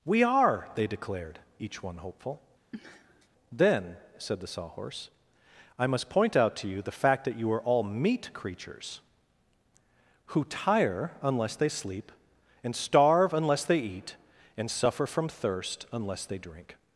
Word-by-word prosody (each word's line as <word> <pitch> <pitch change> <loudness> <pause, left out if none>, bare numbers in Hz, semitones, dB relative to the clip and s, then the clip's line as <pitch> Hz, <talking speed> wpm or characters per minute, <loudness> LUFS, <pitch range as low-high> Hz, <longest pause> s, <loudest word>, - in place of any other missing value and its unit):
"We 205 +10 +5
are!" 260 +3 +4
they 110 -1 0
declared, 95 -6 -8 0.2
each 110 -1 -10
one 90 -3 -9
hopeful. 80 - -11 1.1
"Then," 85 -1 +3 0.2
said - - -5
the - - -10
Sawhorse, - - -10 0.7
"I 125 - +2
must 125 -2 -1
point 215 +3 +3
out 110 -3 +5
to 100 - -6
you 95 +1 -6
the - - -7
fact 135 -1 +2
that 115 - -3
you 115 -1 -1
are 110 - -1
all 120 -1 +3
meat 130 - -1
creatures, 95 -4 -10 1.3
who - - +1
tire - - +1
unless 125 -6 -1
they 150 0 +2
sleep 100 -7 -7 0.5
and 120 -1 -5
starve 160 +8 +6
unless 145 -2 +2
they 170 +1 +4
eat 95 -6 -9 0.4
and 110 +1 -4
suffer 125 +5 +1
from 160 +2 -2
thirst 95 -10 -4
unless 105 -5 -5
they 100 - -7
drink. 90 -1 -17
115 Hz, 150 wpm, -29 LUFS, 100-145 Hz, 1.3 s, starve